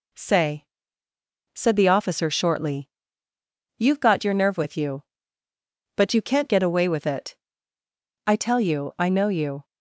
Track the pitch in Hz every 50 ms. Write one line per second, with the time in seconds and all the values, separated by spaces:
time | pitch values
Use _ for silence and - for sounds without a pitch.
0 | _ _ _ - - - 214 180 160 147 147 147 _ _ _ _ _ _ _ _
1 | _ _ _ _ _ _ _ _ _ _ _ - - 233 214 202 196 180 185 208
2 | - 190 165 - 170 156 - - - 170 160 - - 151 143 139 139 _ _ _
3 | _ _ _ _ _ _ _ _ _ _ _ _ _ _ _ _ 220 269 294 -
4 | - 196 175 - - 202 196 196 190 196 190 - 156 - - 160 147 143 135 135
5 | _ _ _ _ _ _ _ _ _ _ _ _ _ _ _ _ _ _ _ -
6 | 202 - - 226 - - 254 285 285 - 208 190 185 175 170 175 180 180 165 147
7 | - 151 139 127 - - - _ _ _ _ _ _ _ _ _ _ _ _ _
8 | _ _ _ _ _ 214 214 214 - 226 240 247 220 175 151 143 143 139 - -
9 | 175 180 185 190 202 214 196 165 151 143 139 139 - _ _ _